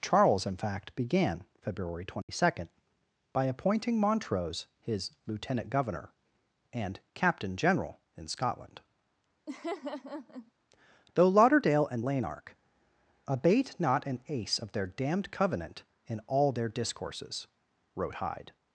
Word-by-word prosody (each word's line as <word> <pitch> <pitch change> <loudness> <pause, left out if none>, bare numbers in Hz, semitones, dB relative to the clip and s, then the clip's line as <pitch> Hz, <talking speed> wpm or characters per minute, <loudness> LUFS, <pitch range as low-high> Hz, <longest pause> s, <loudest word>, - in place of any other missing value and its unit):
Charles, 180 - +6
in 95 -2 -4
fact, 100 -1 -6
began 155 +8 +1 0.2
(February 85 -1 -6
twenty - - -9
second) - - +2 0.6
by 130 0 +1
appointing 215 - +1
Montrose 105 - 0
his 105 -3 -4 0.2
Lieutenant 110 +2 -4
Governor 135 -5 -2 0.6
and 100 -5 -5
Captain 95 -2 +1
General 175 - +2 0.2
in - - -14
Scotland, - - -4 2.3
though 175 +2 +8
Lauderdale 210 - +7
and 120 0 -4
Lanark 135 -3 -3 0.7
"abate 175 - +3
not 145 -4 +2
an 130 -3 -4
ace 125 -10 0
of 115 -3 -11
their 100 -4 -2
damned 140 - -3
Covenant 175 - -2 0.2
in 110 -2 -6
all 140 +1 +4
their 115 -2 -2
discourses," 115 +1 -5 0.5
wrote - - -4
Hyde. - - -6
130 Hz, 115 wpm, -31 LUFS, 105-175 Hz, 2.3 s, though